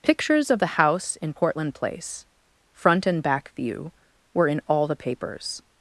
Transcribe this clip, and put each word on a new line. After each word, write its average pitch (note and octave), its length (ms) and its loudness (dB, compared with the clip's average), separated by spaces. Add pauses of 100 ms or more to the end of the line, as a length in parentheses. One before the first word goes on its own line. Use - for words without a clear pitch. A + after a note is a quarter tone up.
Pictures D4+ 460 2
of A3 140 2
the E3+ 160 -2
house D#3+ 400 2
in D#3 160 -6
Portland D#3 420 -2
Place, - 540 -8 (440)
front F3+ 360 4
and E3+ 160 0
back C#3 320 0
view, C3+ 380 -6 (380)
were E3+ 160 2
in D3 200 0
all D3+ 200 2
the D3+ 80 -2
papers. - 680 -8 (180)